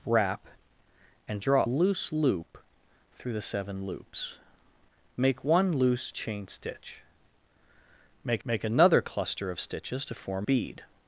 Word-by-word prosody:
Wrap, 110 Hz, -5 st, +1 dB, 0.8 s
and 105 Hz, -, -4 dB
draw 135 Hz, +6 st, +4 dB
loose 170 Hz, +11 st, +1 dB
loop 130 Hz, -, 0 dB, 0.6 s
through 125 Hz, -, -6 dB
the 110 Hz, -1 st, -3 dB
seven 100 Hz, -1 st, -2 dB
loops. 90 Hz, -, -6 dB, 0.8 s
Make 135 Hz, +1 st, +1 dB
one 175 Hz, 0 st, +4 dB
loose 125 Hz, -1 st, +2 dB
chain 100 Hz, -3 st, -5 dB
stitch. -, -, -7 dB, 1.2 s
Make 120 Hz, -2 st, -1 dB
make 115 Hz, -4 st, -2 dB
another 110 Hz, +2 st, +7 dB
cluster 95 Hz, -2 st, -3 dB
of 90 Hz, -, -6 dB
stitches 130 Hz, +2 st, -3 dB
to -, -, -7 dB
form 95 Hz, +1 st, -5 dB
bead. 125 Hz, +5 st, -1 dB
115 Hz, 125 wpm, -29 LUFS, 100-135 Hz, 1.2 s, another